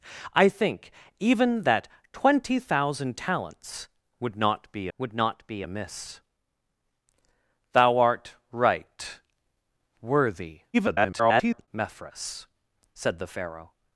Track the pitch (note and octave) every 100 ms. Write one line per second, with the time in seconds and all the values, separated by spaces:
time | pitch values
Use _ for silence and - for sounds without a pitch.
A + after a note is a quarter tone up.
0 | - - - - G3 - G3 G2 - -
1 | - _ G#3+ A#3 B3 A#3 D3 A2 - _
2 | _ - C4+ C#4+ - B3+ - C#3+ C#3+ C#3
3 | C3+ A2+ - E3+ E2+ - - - - _
4 | _ _ B2 G#2 G#2+ G#2+ _ G#2+ F#2 -
5 | B2+ A2+ A2+ - _ G#2+ F2 G2+ F#2 -
6 | - - _ _ _ _ _ _ _ _
7 | _ _ _ _ _ _ _ B2 B2 B2
8 | A#2+ A#2 - - _ A#2+ A#2+ F2 - -
9 | - - _ _ _ _ _ _ _ _
10 | A2+ C#3+ B2+ F#2 E2 D#2 _ A#3 G3+ F3
11 | G3+ F3+ A3+ A3+ A#3 A#3 _ A2 G2+ -
12 | E2 - - - - _ _ _ _ -
13 | B2+ F2 F#2 G2+ F2 E2 E2+ _ _